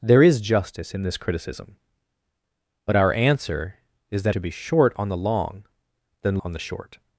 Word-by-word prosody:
There 120 +4 +8
is 160 -8 +7
justice 100 -5 -2
in 95 - -5
this 90 -1 -3
criticism, - - -7 1.1
but 105 - +1
our 95 -2 +5
answer 125 -5 0 0.3
is 100 -1 -4
that 105 -1 +1
to 100 -2 0
be 85 -1 -6
short 155 - +3
on 100 0 -4
the 95 - -3
long 100 0 -3 0.6
than 95 -1 -1
on 90 - -7
the 80 - -8
short. - - -11
100 Hz, 175 wpm, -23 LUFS, 95-115 Hz, 1.1 s, There